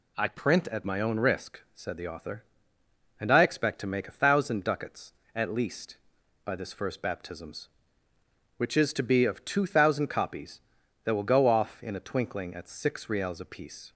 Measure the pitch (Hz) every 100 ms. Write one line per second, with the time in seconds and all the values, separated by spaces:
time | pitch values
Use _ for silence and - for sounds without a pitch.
0 | _ - 104 - 139 175 160 110 101 95
1 | 110 110 123 90 - - _ - - 85
2 | 87 82 - 107 _ _ _ _ _ _
3 | _ _ 107 143 170 - 113 - 98 98
4 | - - 139 143 135 110 98 95 - -
5 | - _ _ 113 110 113 107 - - -
6 | _ _ _ _ - 92 90 - 98 -
7 | 95 87 - 78 78 - - _ _ _
8 | _ _ _ _ _ _ 120 156 147 -
9 | 117 127 120 95 - 202 190 156 151 143
10 | 147 - 92 80 - - _ _ _ _
11 | - 107 104 131 131 113 104 - 110 98
12 | - 131 117 101 90 90 - - 147 -
13 | - 104 92 87 90 - 71 - -